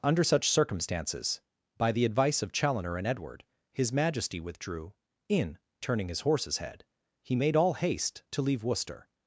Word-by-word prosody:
Under 155 +5 +5
such 150 -3 +5
circumstances, 90 - +1 0.4
by 115 0 +3
the 120 +1 +2
advice 135 +6 +3
of - - -5
Chaloner 105 - 0
and 90 - -4
Edward, 130 +2 -4 0.3
his 130 -3 0
majesty 145 - 0
withdrew, 85 -1 -9 0.3
in, - - 0 0.2
turning 110 -7 -1
his 85 -1 -3
horse's 145 -2 +1
head, - - -11 0.4
he 125 - -2
made 150 +5 +2
all 170 +2 +5
haste 175 0 -1
to 145 - -1
leave 135 -4 0
Worcester. 120 0 -3
125 Hz, 160 wpm, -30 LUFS, 95-145 Hz, 0.4 s, Under